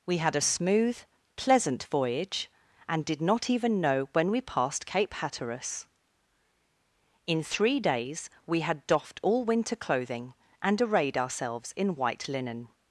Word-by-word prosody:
We 180 -1 +1
had 160 -3 +1
a 145 - +2
smooth, 215 - +3 0.4
pleasant 240 - +4
voyage, 145 +7 -1 0.4
and 160 -2 -1
did 155 -1 -3
not 220 +9 +2
even 240 -5 +2
know 135 -2 +2
when 165 +3 +3
we 245 +4 +1
passed 130 - -1
Cape 190 +2 0
Hatteras. 130 -6 -5 1.4
In 160 -2 +1
three 225 - +2
days 150 - -1 0.2
we 165 0 +1
had 155 -2 -2
doffed 155 -6 +1
all 240 +6 +3
winter 230 +1 +1
clothing 125 - -3 0.3
and 200 +4 +2
arrayed 210 - +2
ourselves 120 -2 -3
in 190 -1 0
white 125 -5 -2
linen. 120 -4 -6
165 Hz, 145 wpm, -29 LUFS, 130-210 Hz, 1.4 s, pleasant